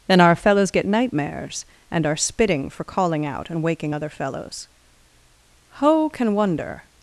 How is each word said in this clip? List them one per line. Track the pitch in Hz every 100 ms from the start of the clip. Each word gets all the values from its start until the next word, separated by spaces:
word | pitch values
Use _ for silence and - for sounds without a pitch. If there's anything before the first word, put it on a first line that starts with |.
| -
Then | 185
our | 175
fellows | 170 208 202 190
get | 185 190
nightmares, | 220 254 151 147 143 139 - - _ _
and | 170 156
are | 156
spitting | - - 220 151 -
for | -
calling | 160 - 180 156
out | 147 127 -
and | 165
waking | 160 165 151
other | 147 151
fellows, | - 139 - - - - _ _ _ _ _ _ _ _ _ _
'ho | - 285 320 311
can | - 233
wonder | 208 202 160 - 73 - _